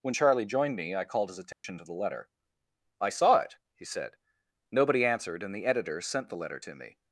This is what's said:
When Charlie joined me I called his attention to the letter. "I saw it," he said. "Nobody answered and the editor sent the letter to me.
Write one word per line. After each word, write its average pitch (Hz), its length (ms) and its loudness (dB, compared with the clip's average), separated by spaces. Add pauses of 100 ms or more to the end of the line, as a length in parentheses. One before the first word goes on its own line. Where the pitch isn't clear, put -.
When 127 140 -2
Charlie 127 320 6
joined 131 320 0
me 87 180 -4
I 95 80 -2
called 104 260 -2
his 92 100 -12
attention - 400 -14
to 85 60 -16
the 87 100 -10
letter. 85 340 -4 (720)
"I 202 80 2
saw 208 300 6
it," - 180 -2 (180)
he - 120 -18
said. - 320 -8 (520)
"Nobody 131 360 4
answered 104 360 -2
and 98 140 -8
the 101 80 -10
editor 90 380 -2
sent - 260 -6
the - 80 -10
letter 78 240 -8
to - 160 -14
me. 64 240 -18 (140)